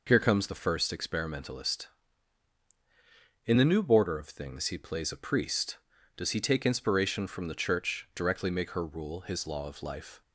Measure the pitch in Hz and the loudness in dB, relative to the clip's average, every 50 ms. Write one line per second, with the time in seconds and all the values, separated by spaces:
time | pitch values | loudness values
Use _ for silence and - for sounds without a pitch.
0 | _ - 123 113 - 120 104 101 95 - 90 - - 92 82 82 - - - - | _ 6 6 6 8 6 4 4 2 -2 -8 -2 -2 -2 0 0 -2 -4 -4 -8
1 | - - - 82 80 80 78 69 65 - 67 65 65 - - - - - _ _ | -6 -4 -4 -4 -4 -4 -6 -8 -8 -10 -12 -6 -6 -6 -6 -6 -10 -18 _ _
2 | _ _ _ _ _ _ _ _ _ _ _ _ _ _ _ _ _ _ _ _ | _ _ _ _ _ _ _ _ _ _ _ _ _ _ _ _ _ _ _ _
3 | _ _ - - _ _ _ _ _ - 117 123 135 156 185 214 202 139 113 110 | _ _ -20 -20 _ _ _ _ _ 4 6 6 6 6 4 2 6 6 6 6
4 | 101 - 80 76 78 - - - 76 67 - 76 - - 90 - - - - 82 | 6 4 -2 -4 -6 -12 -12 -10 -10 -10 -8 -6 -6 -6 -6 -6 -8 -6 -6 -4
5 | 80 - - - - - - 117 - - - - - - - _ _ _ _ _ | -4 -4 -6 -8 -4 0 0 0 0 0 -4 -4 -4 -6 -10 _ _ _ _ _
6 | _ _ _ - - - - 113 - - 135 131 - 127 123 - - 113 98 95 | _ _ _ -6 -6 -2 -2 -2 2 2 0 2 2 0 0 2 0 2 4 4
7 | 98 98 - - 98 90 - - 90 82 80 - - - 90 90 - - - - | 2 2 0 -4 -4 -6 -6 -6 -6 -6 -4 -4 0 0 0 0 0 -4 -6 -6
8 | - _ _ - 87 90 95 - - 92 90 92 87 - - 90 85 80 76 82 | -10 _ _ -2 0 0 0 0 -2 -2 0 -2 -4 -2 -4 -4 -4 -4 -6 -8
9 | 78 76 80 87 - - 90 - - 80 76 73 73 73 71 - - 73 71 71 | -8 -8 -8 -10 -6 -6 -6 -4 -4 -6 -6 -6 -6 -8 -8 -8 -8 -8 -8 -8
10 | - - - - _ _ | -10 -14 -20 -20 _ _